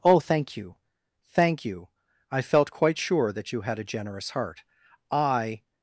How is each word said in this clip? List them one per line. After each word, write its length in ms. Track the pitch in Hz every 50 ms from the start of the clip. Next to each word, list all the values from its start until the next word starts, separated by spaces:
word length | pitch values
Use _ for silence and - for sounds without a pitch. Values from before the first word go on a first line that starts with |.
| -
"Oh, 160 | 170 185
thank 380 | 165 - - 165 156 143 - -
you, 220 | 113 98 90 - _ _ _ _ _ _ _ _ _ _
thank 400 | _ _ - 170 170 165 147 -
you! 240 | 113 95 87 90 _ _ _ _ _ _ _ _ _
I 100 | 131 135
felt 300 | 123 - - 147 147 -
quite 260 | - - 156 156 160
sure 360 | - - - 185 160 123 107 98
that 180 | 107 101 -
you 120 | - 117 101
had 160 | 117 113 107
a 120 | 107 -
generous 380 | - 110 104 104 98 98 - -
heart. 340 | - 135 117 87 - - _ _ _ _ _ _ _ _ _ _
I 520 | 135 147 151 139 131 120 113 113 110 107 _ _ _ _